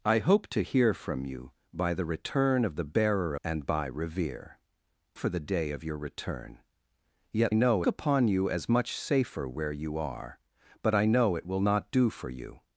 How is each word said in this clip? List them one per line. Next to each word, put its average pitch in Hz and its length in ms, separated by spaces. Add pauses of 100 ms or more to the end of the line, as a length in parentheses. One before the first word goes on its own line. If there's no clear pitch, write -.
I 110 140
hope 160 300
to 104 160
hear 117 320
from 67 300
you 65 260 (200)
by 87 220
the 85 120
return 127 600
of 80 100
the 80 80
bearer 92 600
and 80 220
by 76 220
Revere. 78 720 (560)
for - 160
the 87 80
day 82 320
of 73 140
your 78 120
return, 67 640 (760)
yet 110 220
know 110 320
upon 139 400
you 95 240
as - 180
much 120 280
safer 120 520
where 76 240
you 76 240
are 62 440 (400)
but 107 140
I 107 120
know 110 280
it 80 100
will 95 160
not 101 300
do 127 180
for - 220
you. 60 300 (160)